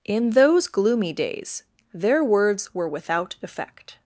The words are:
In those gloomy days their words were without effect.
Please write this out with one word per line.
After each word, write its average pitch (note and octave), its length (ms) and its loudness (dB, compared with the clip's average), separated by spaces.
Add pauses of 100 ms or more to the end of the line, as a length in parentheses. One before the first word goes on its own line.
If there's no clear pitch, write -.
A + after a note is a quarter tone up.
In A3+ 260 0
those D4 360 6
gloomy G3+ 460 0
days - 500 -6 (300)
their A3 300 0
words G#3 500 0
were F3 140 -4
without E3 560 -4
effect. - 600 -14